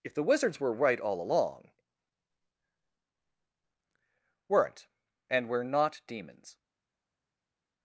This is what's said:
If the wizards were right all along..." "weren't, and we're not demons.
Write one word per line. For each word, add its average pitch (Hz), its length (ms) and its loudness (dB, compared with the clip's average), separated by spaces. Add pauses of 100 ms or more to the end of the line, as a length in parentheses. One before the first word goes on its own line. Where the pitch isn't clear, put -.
If 123 120 -10
the 151 80 -2
wizards 233 360 0
were 131 140 0
right 123 260 2
all 98 220 -4
along..." 95 500 -2 (2750)
"weren't, 160 380 2 (420)
and 123 180 0
we're 120 160 -2
not 143 440 -2
demons. 92 500 -14 (1300)